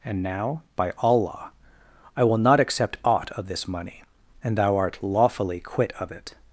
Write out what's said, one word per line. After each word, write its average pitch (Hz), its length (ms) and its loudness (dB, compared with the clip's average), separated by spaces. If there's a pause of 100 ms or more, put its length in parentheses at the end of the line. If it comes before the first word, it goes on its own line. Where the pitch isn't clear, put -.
and 98 200 -4
now, 104 380 -4 (140)
by 90 240 -2
Allah, 117 520 2 (640)
I 131 80 2
will 113 160 4
not 131 200 6
accept - 460 0
aught 113 260 2
of 95 160 -10
this 92 200 -8
money 90 360 -10 (380)
and 110 160 -2
thou 101 200 2
art 95 240 -2
lawfully 98 580 0
quit - 400 -2
of 92 120 -8
it.' - 240 -16 (180)